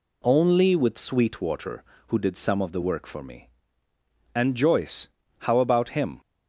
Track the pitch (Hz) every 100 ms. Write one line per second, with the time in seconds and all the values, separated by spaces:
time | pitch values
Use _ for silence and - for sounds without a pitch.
0 | _ _ 120 143 175 180 190 175 120 -
1 | - 131 117 - 85 73 - 60 _ -
2 | _ 113 98 87 - 98 92 87 87 82
3 | - 76 65 60 - _ _ _ _ _
4 | _ _ _ 117 127 120 147 139 78 -
5 | - _ _ _ - 120 123 120 120 151
6 | 110 65 _ _